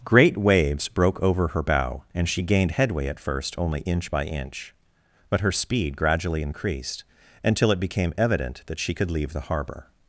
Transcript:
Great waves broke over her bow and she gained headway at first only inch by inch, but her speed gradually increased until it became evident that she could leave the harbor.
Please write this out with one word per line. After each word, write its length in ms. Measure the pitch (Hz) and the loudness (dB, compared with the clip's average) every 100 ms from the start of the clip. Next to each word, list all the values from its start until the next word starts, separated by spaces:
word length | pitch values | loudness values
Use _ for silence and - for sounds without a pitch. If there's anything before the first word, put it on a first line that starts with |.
Great 320 | - 117 160 | 6 6 6
waves 520 | - 101 95 73 71 - | 4 4 6 4 0 -4
broke 340 | - 90 92 | 2 2 4
over 280 | 95 90 85 | 0 2 0
her 120 | 85 | 0
bow 420 | 76 71 64 64 _ | 0 0 0 -6 _
and 120 | 85 85 | -4 -2
she 140 | - | -2
gained 300 | 90 98 90 | 0 2 2
headway 380 | - 131 80 69 | 0 -2 -2 -4
at 120 | 73 | -6
first 360 | - 67 - - | -4 -4 -6 -4
only 240 | 85 73 | -2 -2
inch 320 | 90 87 - | -2 -2 -2
by 140 | 73 | -4
inch, 500 | 73 76 65 - - _ _ _ _ _ _ | -4 -6 -8 -12 -16 _ _ _ _ _ _
but 100 | 101 | 0
her 120 | 98 | 0
speed 440 | - - 123 78 67 | -2 -2 -2 -2 0
gradually 460 | 78 82 87 80 | 0 0 0 -2
increased 640 | 73 71 104 69 65 - - _ _ _ | -4 -4 -6 -6 -8 -14 -18 _ _ _
until 260 | 110 110 110 | -2 2 2
it 80 | 95 | 2
became 340 | 92 - 87 90 | 0 0 -2 0
evident 460 | 117 87 64 - - | 0 0 -2 -10 -12
that 120 | 80 | -8
she 140 | - | -6
could 180 | 85 92 | -4 -2
leave 220 | 80 73 | -2 -4
the 140 | 80 - | -6 -4
harbor. 400 | 80 69 - - _ | -6 -6 -12 -20 _